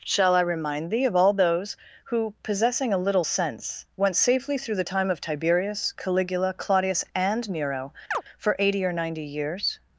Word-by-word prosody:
"Shall 185 -2 +4
I 180 - +6
remind 160 -2 -2
thee 235 +6 +1
of 235 -8 0
all 185 +2 +7
those, 190 0 +1 0.3
who, 225 -3 -2
possessing 230 +3 +1
a - - +3
little 185 -1 +1
sense, 160 - -3
went 195 -1 +2
safely 260 - +3
through 230 -5 -4
the 185 -2 -1
time 190 +1 -1
of 175 -6 -2
Tiberius, 170 +6 0
Caligula, 185 0 -1
Claudius 190 -1 +1
and 205 +4 0
Nero, 140 -5 -4 0.5
for 210 - +1
eighty 200 -1 +2
or 180 - 0
ninety 165 -2 -4
years? 150 - -3
185 Hz, 170 wpm, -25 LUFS, 170-205 Hz, 0.5 s, all